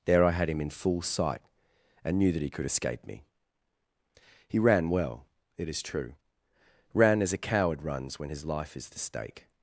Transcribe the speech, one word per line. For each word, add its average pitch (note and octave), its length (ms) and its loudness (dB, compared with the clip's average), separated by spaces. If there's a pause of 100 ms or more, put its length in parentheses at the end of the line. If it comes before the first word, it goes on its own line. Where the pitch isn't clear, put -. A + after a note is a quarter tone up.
There F2 180 6
I F2 80 6
had E2+ 180 0
him D#2 120 -2
in D2+ 80 -4
full F2 320 -2
sight, - 400 -2 (600)
and F2 140 -2
knew F#2+ 140 4
that D#2+ 100 -2
he C#2+ 80 -2
could - 160 -6
escape A#1+ 420 -4
me. G#1 180 -14 (1200)
He A2 100 0
ran G#2 320 6
well, D2+ 360 -2 (320)
it E2+ 100 -6
is D2+ 140 -8
true C2 320 -6 (800)
ran G#2+ 280 6
as F2+ 100 0
a F#2+ 60 -2
coward F2 440 0
runs C2+ 360 -6
when D2 120 -8
his D2 160 -10
life D2+ 300 -6
is - 140 -12
the - 100 -16
stake. - 480 -12 (160)